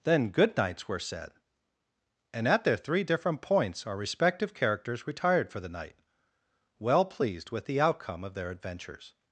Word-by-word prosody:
Then 155 -8 +4
"good 95 - +4
nights" - - -1
were - - -4
said, - - -8 1.0
and - - -2
at - - +5
their - - +3
three 175 +8 0
different 165 -2 0
points 145 - +1
our 100 -3 -6
respective 180 - 0
characters 120 - -2
retired 175 +4 +2
for 105 - -8
the 95 -1 -10
night, 85 -2 -11 0.8
well 140 - +4
pleased 95 - -4
with 115 - -6
the 140 0 -1
outcome 150 - +1
of 100 -1 -10
their 90 -2 -6
adventures. 90 -1 -12
120 Hz, 170 wpm, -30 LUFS, -, 1.0 s, at